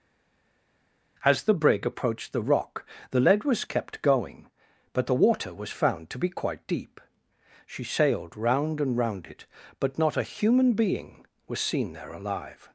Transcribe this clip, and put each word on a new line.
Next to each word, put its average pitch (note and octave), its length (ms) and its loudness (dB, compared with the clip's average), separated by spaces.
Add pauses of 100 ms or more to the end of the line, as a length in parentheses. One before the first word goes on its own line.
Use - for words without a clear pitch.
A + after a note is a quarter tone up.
(1200)
As C#3 200 4
the G#3+ 100 4
brig C#3 320 4
approached - 460 -4
the A#2 100 -2
rock A#2+ 440 -2 (240)
the B2+ 100 2
lead F#3+ 240 4
was C#4+ 200 0
kept - 400 -6
going, A#2 480 0 (440)
but B2+ 120 0
the C3+ 80 0
water D3+ 400 2
was G2+ 180 -8
found F2 380 0
to - 80 -10
be F3+ 120 -2
quite E2+ 380 -6
deep. - 320 -6 (680)
She - 180 -10
sailed G#2+ 540 0
round C#3+ 420 0
and C3+ 160 0
round A2 300 -2
it, - 200 -18 (340)
but C3+ 180 0
not D#3 200 2
a A#2 60 0
human B3 500 2
being F3+ 520 -2 (220)
was A#2+ 120 -6
seen A2 340 -2
there D#2 200 -12
alive. F#2+ 500 -6 (100)